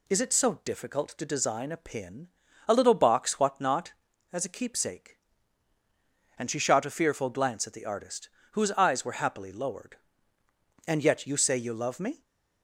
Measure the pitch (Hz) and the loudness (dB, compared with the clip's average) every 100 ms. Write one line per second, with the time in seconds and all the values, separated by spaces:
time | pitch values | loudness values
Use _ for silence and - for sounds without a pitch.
0 | _ 190 247 - 247 151 - 104 123 135 | _ -2 0 2 2 0 -8 -8 -4 -4
1 | 151 - 151 143 123 110 139 165 - 120 | -6 -8 -4 -2 -2 -4 -8 -10 -10 -10
2 | 90 110 175 _ _ _ - 233 247 180 | -10 -14 -18 _ _ _ 4 6 6 8
3 | 123 117 - - 139 - 135 147 - _ | 6 6 2 2 2 2 0 0 -2 _
4 | _ _ _ 175 185 - 247 - 214 90 | _ _ _ -6 -6 -6 -6 -4 -6 -6
5 | - _ _ _ _ _ _ _ _ _ | -20 _ _ _ _ _ _ _ _ _
6 | _ _ _ - 127 151 - 139 139 - | _ _ _ -10 -6 -4 4 4 4 0
7 | 160 139 131 123 131 107 - 110 110 101 | 0 0 -4 0 -2 -2 -8 -8 -8 -8
8 | - - - _ _ - 208 202 180 127 | -8 -14 -14 _ _ -2 -2 2 2 2
9 | - - 143 - 95 98 135 101 - - | -4 -4 -4 -4 -14 -6 -6 -6 -16 -20
10 | _ _ _ _ _ _ _ _ - 156 | _ _ _ _ _ _ _ _ -4 2
11 | 143 - 135 139 - 127 117 113 123 127 | 2 2 -2 -2 0 0 -4 -6 -6 -4
12 | 202 330 _ _ _ _ | -8 -8 _ _ _ _